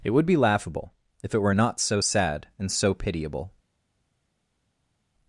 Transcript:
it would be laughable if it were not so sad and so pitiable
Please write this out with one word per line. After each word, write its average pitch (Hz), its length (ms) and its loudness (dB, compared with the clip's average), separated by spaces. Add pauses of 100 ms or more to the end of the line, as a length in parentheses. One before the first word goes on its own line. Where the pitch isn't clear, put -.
it 101 80 -2
would 143 140 4
be 180 120 2
laughable 104 560 0 (300)
if - 100 -6
it 113 60 2
were 98 160 4
not 110 260 2
so 101 220 -2
sad 85 480 -2 (120)
and 95 120 -6
so 98 240 0
pitiable 78 600 -6 (1800)